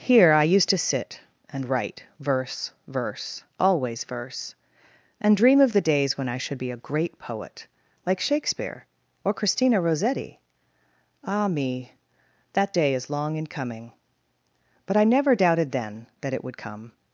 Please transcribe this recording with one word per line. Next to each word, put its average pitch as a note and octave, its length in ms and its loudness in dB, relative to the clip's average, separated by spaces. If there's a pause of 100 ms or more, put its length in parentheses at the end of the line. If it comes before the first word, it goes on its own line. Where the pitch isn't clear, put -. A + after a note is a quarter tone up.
Here G3+ 300 6
I D3+ 120 4
used F3+ 240 2
to F#3 100 0
sit - 400 -6 (340)
and C3+ 160 -6
write, B2 360 -4 (140)
verse, C3 520 -4 (160)
verse, B2 560 -8 (160)
always C3 440 0
verse, B2+ 520 -10 (680)
and G#3 160 4
dream C4 240 6
of B3+ 120 4
the G3+ 80 4
days C#3+ 360 0
when C3+ 100 -4
I B2 120 -4
should C3 200 -6
be B2 140 -6
a B2 60 -8
great D3+ 420 -4
poet, - 480 -10 (400)
like F#3 160 0
Shakespeare, - 640 -4 (400)
or G3 80 0
Christina A3 480 2
Rossetti! E3+ 580 -2 (840)
Ah G#3 220 -2
me! C3 460 -2 (600)
that G3 220 0
day D3 200 2
is B2+ 160 -4
long D3+ 280 -4
in D#3 100 -4
coming! A#2 460 -8 (920)
But G3 120 -2
I G#3+ 80 6
never C4 320 4
doubted E3 340 2
then A2+ 360 -6 (160)
that C3+ 100 -2
it - 100 -4
would B2+ 140 -10
come. G#2+ 340 -12 (240)